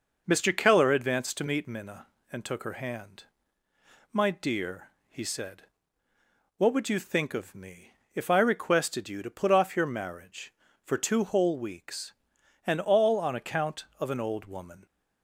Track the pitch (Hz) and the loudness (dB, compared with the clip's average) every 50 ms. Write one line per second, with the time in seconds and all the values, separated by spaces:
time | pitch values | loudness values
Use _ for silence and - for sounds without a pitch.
0 | _ _ _ _ _ - 170 - - 190 180 - - 214 220 185 139 131 139 135 | _ _ _ _ _ 0 0 2 2 0 0 4 6 8 8 8 8 6 4 2
1 | 123 131 127 127 123 - - - 151 143 147 147 147 - 117 110 104 101 101 95 | 2 0 -2 -2 -2 -6 -8 -6 -4 -4 -4 -4 -4 -6 -10 -10 -12 -12 -16 -18
2 | - _ _ _ _ _ - 123 - - 127 113 - 113 101 127 131 123 120 110 | -20 _ _ _ _ _ -12 -12 -6 -6 -8 -6 -6 -10 -8 -8 -8 -8 -8 -10
3 | 101 104 98 95 - _ _ _ _ _ _ _ _ _ _ _ _ _ - _ | -12 -18 -20 -20 -20 _ _ _ _ _ _ _ _ _ _ _ _ _ -20 _
4 | _ _ - 208 208 202 170 - - 147 117 104 92 87 92 95 - - _ _ | _ _ -2 0 0 0 -2 -2 -4 -2 -2 -2 -2 -4 -8 -12 -16 -20 _ _
5 | _ _ _ - 110 - - - 107 95 95 - - _ _ _ _ _ _ _ | _ _ _ -10 -8 -8 -6 -8 -10 -12 -14 -18 -20 _ _ _ _ _ _ _
6 | _ _ _ _ _ _ _ _ _ _ _ _ 185 226 254 269 220 - 214 185 | _ _ _ _ _ _ _ _ _ _ _ _ 2 2 2 2 -2 -2 -4 -4
7 | - - - 170 151 131 - 117 95 - - 101 92 92 90 87 - - _ _ | -4 -2 -2 -2 0 0 -6 -8 -8 -8 -16 -18 -16 -16 -18 -20 -20 -20 _ _
8 | _ _ _ 160 - - 180 185 220 240 208 - - - 170 165 151 - - 123 | _ _ _ -8 0 4 4 4 6 4 2 -2 2 2 2 2 2 0 -6 -6
9 | 107 - 98 101 101 120 _ - - 190 190 190 180 185 - 180 165 147 123 110 | -8 -8 -10 -8 -10 -10 _ -2 2 4 6 4 4 2 0 -2 -2 0 -2 -6
10 | 98 90 85 87 90 92 - - - - _ _ _ _ _ _ _ - 135 127 | -6 -6 -10 -12 -18 -18 -18 -18 -18 -18 _ _ _ _ _ _ _ -4 -2 -2
11 | - - 214 226 202 - - 196 180 175 160 131 117 107 90 87 _ - - - | 0 0 0 0 0 2 2 2 2 2 0 -2 -6 -8 -8 -12 _ -14 -12 -12
12 | - - _ _ _ _ _ _ _ _ _ _ _ - 160 160 - 208 196 220 | -12 -14 _ _ _ _ _ _ _ _ _ _ _ -2 -2 -2 2 4 4 6
13 | 220 220 226 208 170 147 127 147 - - - 160 151 156 147 - - _ _ _ | 6 4 2 2 0 -2 -2 -4 -6 -4 -2 -2 -2 -2 -4 -10 -18 _ _ _
14 | 156 131 139 123 113 110 110 107 101 98 95 92 90 85 85 92 95 _ _ _ | -4 -4 -4 -4 -2 -4 -4 -6 -8 -10 -14 -14 -14 -14 -20 -20 -20 _ _ _
15 | _ _ _ _ | _ _ _ _